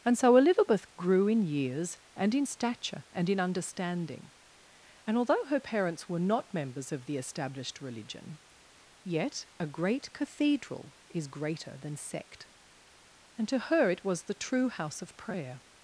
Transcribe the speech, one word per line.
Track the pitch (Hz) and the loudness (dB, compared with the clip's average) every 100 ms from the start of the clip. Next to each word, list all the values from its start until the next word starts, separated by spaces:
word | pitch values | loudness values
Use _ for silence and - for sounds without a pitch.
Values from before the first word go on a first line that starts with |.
And | 240 240 | 2 4
so | 254 247 | 8 8
Elizabeth | 294 370 392 202 - - | 8 6 6 4 2 -4
grew | 180 190 202 | 4 6 6
in | 226 | 4
years | 180 147 131 135 175 - - - | 2 0 0 -2 -6 -8 -16 -2
and | 196 | 0
in | 269 | 2
stature | 277 - 240 247 - - - | -2 -2 -2 -2 -8 -10 -10
and | - 175 | -4 0
in | 196 | 0
understanding; | 185 180 165 - 175 175 160 123 - - - - - - - - - | 0 -2 -4 -6 -4 -4 -6 -8 -14 -20 -20 -20 -20 -20 -20 -10 -2
and | 233 | 0
although | 240 381 302 | 4 2 2
her | 277 | -2
parents | - 220 180 165 - | 0 0 0 -2 -4
were | 170 | 0
not | 185 233 - | 2 0 0
members | 175 135 131 131 | -6 -6 -8 -6
of | 147 | -8
the | 123 | -4
Established | 143 127 - 135 135 123 - | -6 -6 -6 -8 -6 -10 -10
Religion, | 135 113 104 - - 156 - - - - - - | -12 -10 -12 -14 -14 -16 -18 -20 -20 -20 -20 -14
yet | 190 160 233 - - - | -4 -2 -2 -6 -14 -8
a | 160 | -6
great | 143 180 254 - | -2 0 0 -4
cathedral | - 294 - 294 285 - - - - - | -8 -8 0 2 2 -2 -12 -12 -20 -8
is | 175 143 | -6 -6
greater | 143 151 160 - 135 | -6 -4 -4 -8 -12
than | 151 | -10
sect, | 151 - - - - - - - - - - - - - - | -10 -8 -10 -10 -20 -20 -20 -20 -20 -20 -20 -20 -20 -16 -6
and | 220 | 0
to | 262 | 0
her | - 330 196 | 2 4 4
it | 180 | 2
was | 196 175 | 0 -2
the | - | -4
true | 202 - 254 254 | -6 0 0 0
House | - 156 - | -2 -8 -8
of | 175 | -14
Prayer. | - - 196 131 127 - - | -12 -8 -6 -8 -12 -18 -20